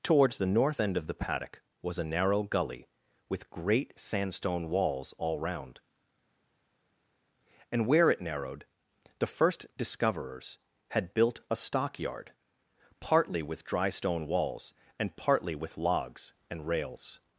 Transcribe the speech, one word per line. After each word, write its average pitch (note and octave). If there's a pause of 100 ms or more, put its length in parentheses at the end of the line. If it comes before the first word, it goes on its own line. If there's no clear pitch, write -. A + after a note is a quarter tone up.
Towards C#3
the F#2+
north A#2+
end G2+
of D#2+
the E2+
paddock - (200)
was F2
a D#2+
narrow F#2+
gully C#2+ (400)
with -
great G#2+
sandstone F2+
walls D#2
all D#2+
round, D2 (1900)
and A#2
where D#3+
it G2+
narrowed C#2+ (540)
the A2
first - (100)
discoverers D#2 (320)
had F#2+
built A#2 (100)
a A2
stockyard, C#2 (680)
partly G2
with D#2
dry F#2+
stone E2+
walls D2 (260)
and G#2+
partly F2+
with D2+
logs D#2+ (160)
and D#2
rails. D2+ (180)